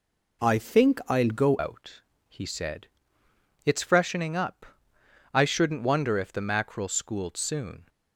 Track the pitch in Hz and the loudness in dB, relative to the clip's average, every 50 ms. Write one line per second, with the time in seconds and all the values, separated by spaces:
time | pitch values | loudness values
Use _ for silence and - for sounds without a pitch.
0 | _ _ _ _ _ _ _ _ 120 117 113 110 - - - 220 254 277 269 - | _ _ _ _ _ _ _ _ 2 2 2 2 0 4 4 6 6 6 2 0
1 | - - 131 131 123 117 113 - 139 143 135 - 73 - - _ _ - - - | -2 -2 0 2 2 2 2 2 2 2 2 0 -2 -6 -8 _ _ -20 -20 -20
2 | _ _ _ _ _ _ _ - 101 - - - 90 76 76 - - _ _ _ | _ _ _ _ _ _ _ -12 -10 -10 -8 -6 -6 -6 -8 -10 -14 _ _ _
3 | _ _ _ _ _ _ _ _ _ _ _ _ _ 151 - - - - 180 175 | _ _ _ _ _ _ _ _ _ _ _ _ _ -2 -2 -2 0 2 4 4
4 | 175 - - 175 165 156 160 180 185 - _ _ - - _ _ _ _ _ _ | 4 2 -4 -6 -4 -4 -4 -4 -6 -6 _ _ -20 -20 _ _ _ _ _ _
5 | _ _ _ _ _ _ - 131 143 143 - - 170 156 156 131 113 123 139 156 | _ _ _ _ _ _ 2 2 2 2 2 0 0 0 0 -4 -2 0 0 0
6 | 147 127 107 98 92 - - 104 101 101 104 107 107 - - 117 101 92 - - | 0 0 -2 -2 -2 -4 -8 -8 -4 -2 -2 -2 -2 -4 -8 -8 -6 -4 -4 -6
7 | - - 113 101 92 85 _ - - - 151 151 123 87 85 87 85 _ _ _ | -6 -4 -6 -6 -6 -6 _ -8 -6 -6 -6 -6 -8 -10 -12 -16 -20 _ _ _
8 | _ _ _ | _ _ _